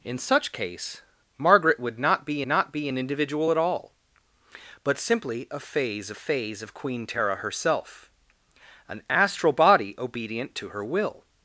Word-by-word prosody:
In 120 +1 -6
such 280 - +2
case 90 - -7 0.3
Margaret 165 +1 +6
would 120 -1 -6
not 145 0 +2
be 150 -1 -3
not 145 0 +2
be 150 -2 -4
an 130 -2 -3
individual 150 +4 -1
at 165 - +3
all, 170 +2 -1 0.9
but - - 0
simply 210 - -1
a 145 - -8
phase 105 -6 -4
phase 110 -1 -4
of 110 - -12
Queen 125 -5 -7
Tera - - -1
herself; - - -3 0.8
an - - -11
astral - - +4
body 100 - +6
obedient 120 0 -7
to - - -8
her 100 0 -7
will! - - -3
130 Hz, 150 wpm, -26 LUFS, 115-150 Hz, 0.9 s, Margaret